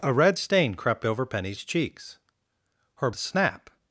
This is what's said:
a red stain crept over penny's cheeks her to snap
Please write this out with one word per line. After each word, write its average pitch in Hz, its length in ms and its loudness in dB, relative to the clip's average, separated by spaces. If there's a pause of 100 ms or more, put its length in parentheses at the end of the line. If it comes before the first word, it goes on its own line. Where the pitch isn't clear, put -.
a 139 100 2
red 170 260 4
stain 151 380 2
crept - 300 -2
over 117 220 0
penny's 98 380 -6
cheeks - 540 -6 (800)
her 127 160 0
to - 60 -10
snap - 520 -2 (200)